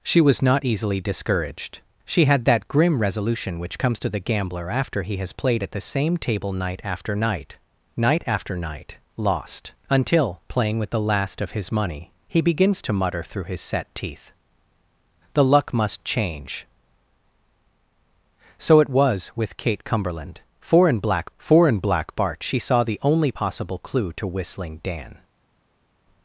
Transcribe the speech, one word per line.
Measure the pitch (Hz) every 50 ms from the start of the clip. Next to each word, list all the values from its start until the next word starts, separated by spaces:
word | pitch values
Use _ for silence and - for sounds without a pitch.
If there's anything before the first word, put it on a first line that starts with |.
| _
She | - - 170
was | 156 143 127 -
not | 131 127 131 143 -
easily | 127 110 95 110 104 101 98
discouraged. | 90 101 95 - - - 101 87 78 73 - - - - - - _ _ _ _ _
She | - - 180 160
had | 127 143 131 113
that | 139 120 110 -
grim | _ - 143 165 175 160 120
resolution | 110 98 90 107 101 113 117 - - - 87 85
which | 85 87 -
comes | - - 123 117 -
to | - 113
the | 95 101
gambler | - - 110 104 98 90 90 87 85 87
after | 104 131 131 - - 104 87
he | 92 104
has | 92 95 87 -
played | - - 131 120 110 104
at | -
the | - 101
same | - - - 139 143 160 175
table | 170 - - 110 98 - 101
night | 95 92 92 92 90 - -
after | 104 92 - - - 104
night, | 104 110 113 101 82 69 _ - _ _ _ _ _ _ _ _
night | - 117 120 147 170 -
after | - 110 101 - - 95
night, | 87 85 78 73 71 - - - - _ _ _
lost, | - 107 101 90 76 - - - - _ - - _ _ _
until, | 139 135 127 - 170 165 135 - 110 - _
playing | _ - 131 113 107 107
with | 113 110 -
the | - 110
last | 107 107 104 101 98 95 - -
of | 104 -
his | - 110 92 -
money, | 107 107 104 87 78 71 85 _ _ _ _
he | _ - 165
begins | 139 170 160 147 185 202 196 -
to | - -
mutter | 104 98 95 90 87 87 85
through | - - 101 85
his | 85 95 85
set | - - - 90 76 _ _
teeth: | - - 82 71 - - - _ _ _ _ _ _ _ _ _ _ _ _ _ _ _ _ _ _ _ _ _
"The | 147 139
luck | 131 139 143 - - -
must | 113 110 104 - - _
change!" | - - 127 107 87 80 73 69 69 - - - _ _ _ _ _ _ _ _ _ _ _ _ _ _ _ _ _ _ _ _ _ _ _ _ _ _ _ _ _ _ _ _ _ _ _ _ - _ _
So | - - 160 151
it | 147
was | - 127 131 139 131 107 95 - - _
with | 117 113 - -
Kate | - - 120 107 - -
Cumberland. | - 123 107 98 92 82 82 76 92 87 - _ _ _ _
For | - - - 170 185
in | 170 127 104
Black | 92 110 98 85 85 - _
for | _ - - 151 165 175
in | 151 117 95
Black | 85 101 92 82 78 - _
Bart | - 101 90 - - -
she | - - 123
saw | - - 127 120 117
the | 117 104 - -
only | 143 160 165 160 135
possible | - - 107 98 - - - 85 95 -
clue | - - - 131 107 87
to | 82 - 110
Whistling | 95 87 92 87 - - - 90 80 78 78
Dan. | - 95 85 78 65 - - - _ _ _ _ _ _ _ _ _ _ _ _ _ _ _ _ _ _ _ _